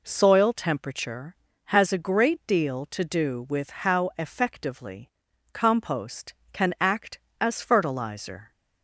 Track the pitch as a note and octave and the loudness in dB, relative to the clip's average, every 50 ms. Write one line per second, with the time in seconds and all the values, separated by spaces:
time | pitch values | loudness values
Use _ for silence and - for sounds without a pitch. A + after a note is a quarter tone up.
0 | _ - - - G#3 G3 F#3+ F#3+ G3+ A3+ - - - E3+ D3+ C#3+ - C#3 C3+ - | _ -12 0 4 6 8 8 8 6 4 2 -2 -2 -2 -2 -2 -4 -10 -8 -8
1 | - B2+ A#2 B2 C3 E3 - _ _ _ _ _ _ - - G3+ G3 - G3 F3+ | -8 -8 -8 -10 -12 -16 -18 _ _ _ _ _ _ 2 4 4 4 4 0 -4
2 | D#3+ F#3+ F#3 G#3 A#3 D4 E4+ - _ - G3+ E3+ D#3 C#3 B2+ B2+ C#3+ _ - - | -2 0 2 2 2 2 0 -4 _ 0 0 2 2 0 -2 -6 -8 _ -6 -6
3 | F3+ D3+ - E3+ D#3 C#3 B2 A#2+ A#2+ C3+ C#3+ C#3+ C#3+ - - - - G3 F#3 F3+ | -6 -2 0 0 0 0 -2 -6 -6 -4 -4 -4 -4 -6 -12 -4 0 0 2 2
4 | F3+ F3+ - - D#3+ - - - B3 A#3+ - - - C#3 B2 - B2+ G#2 F#2+ G2+ | 0 -2 -4 -6 -8 -8 -2 -4 -4 -4 -4 -8 -8 -8 -8 -8 -12 -12 -12 -12
5 | A#2+ _ _ _ _ _ _ _ _ _ _ - - A3+ A3+ A#3 - - C#3+ A#2 | -16 _ _ _ _ _ _ _ _ _ _ 2 2 4 4 2 0 -2 -4 -4
6 | G2+ A#2+ - - - - _ _ _ _ - - G3+ F#3 - _ F3+ F#3+ G3+ A3+ | -4 -8 -12 -16 -16 -18 _ _ _ _ -4 -2 -2 -2 0 _ 0 0 0 -2
7 | - - - _ _ _ _ _ A3 A#3 A3+ - - _ B3 G#3 E3 C#3+ C3 B2+ | -8 -16 -20 _ _ _ _ _ -4 -4 -2 -6 0 _ 2 2 2 0 -4 -4
8 | A#2 G#2+ G#2+ G#2 - - F#2+ G#2+ G#2+ _ _ _ _ _ _ _ | -6 -6 -8 -10 -12 -12 -14 -14 -16 _ _ _ _ _ _ _